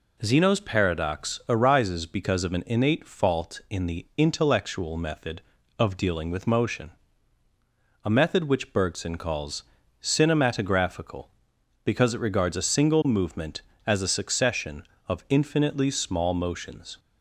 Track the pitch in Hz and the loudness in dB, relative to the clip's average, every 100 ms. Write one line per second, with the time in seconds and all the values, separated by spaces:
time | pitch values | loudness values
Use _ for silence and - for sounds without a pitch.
0 | _ _ 107 139 190 196 - 110 98 82 | _ _ 2 4 4 2 0 2 2 2
1 | 78 76 - - - 113 127 143 101 87 | -4 -4 -8 -10 -2 2 4 4 2 -4
2 | 82 101 95 92 90 87 - 117 135 165 | -6 -6 -2 0 0 -4 -2 0 2 0
3 | - - 98 82 82 - - 95 87 85 | -8 -2 0 0 -6 -14 -8 -4 -4 -6
4 | - - 160 - 151 113 - - 80 82 | -8 0 0 2 0 0 -2 -8 -6 -4
5 | 80 73 80 80 _ _ _ - 110 92 | -6 -6 -10 -12 _ _ _ -2 -2 2
6 | 95 82 80 92 - 117 117 - 78 - | -2 -2 -4 -4 0 0 0 -6 -14 -20
7 | _ _ _ _ _ _ _ _ _ _ | _ _ _ _ _ _ _ _ _ _
8 | 104 113 160 190 156 131 - 104 92 - | 2 4 4 2 2 0 0 0 0 -2
9 | 85 82 85 76 73 - - _ _ _ | -8 -6 -4 -4 -6 -10 -14 _ _ _
10 | - - 156 156 127 117 98 95 90 - | -4 2 4 4 2 0 0 2 0 -4
11 | - 69 - _ _ _ _ _ - 107 | -14 -14 -18 _ _ _ _ _ -4 2
12 | 123 110 107 98 90 87 - - 156 156 | 2 2 -2 0 0 -2 -2 2 4 4
13 | 147 104 87 - 78 - _ _ - 101 | 2 0 0 -4 -8 -10 _ _ 0 0
14 | 95 - 98 - 127 - - 73 - _ | 0 -4 -4 0 0 0 -8 -12 -16 _
15 | - 87 _ 139 143 151 147 143 139 135 | -6 -6 _ 2 2 0 0 0 -2 -2
16 | - 85 87 90 87 85 - 58 - - | -4 -2 0 0 -2 -4 -10 -14 -16 -18
17 | _ _ | _ _